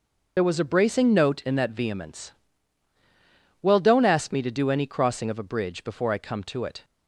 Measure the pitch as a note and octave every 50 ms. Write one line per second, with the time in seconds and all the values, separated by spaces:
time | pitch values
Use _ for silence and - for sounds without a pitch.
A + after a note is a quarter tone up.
0 | _ _ _ _ _ _ _ F3+ F3+ F3+ E3 D3+ E3 B2+ E3+ F3+ G3+ A3+ - C4
1 | B3+ B3 A3 F3+ D3+ C#3 C#3+ - - C3+ C3+ C3+ B2+ A#2 A2+ A2 B2 A2 G2+ F#2+
2 | E2 D#2 - - - - _ _ _ _ _ _ _ _ _ _ _ _ _ _
3 | _ _ _ _ _ _ _ _ _ _ _ _ - F#3+ G3+ G3+ D#3+ A3 A#3 C4
4 | B3 G#3 E3 D3 - - - C#3 A#2+ B2+ A2+ C#3 C#3 C3+ C3+ C#3+ C#3+ C3+ - -
5 | C3 B2 A#2 - A#2 A2 G#2+ A2+ G#2 F#2 B2 A#2 G2+ F2+ F2 - _ A#2 - -
6 | B2 A2+ G#2 G2+ - - A2+ G#2 F#2+ - - G2 F2+ E2+ - - _ _ _ _
7 | _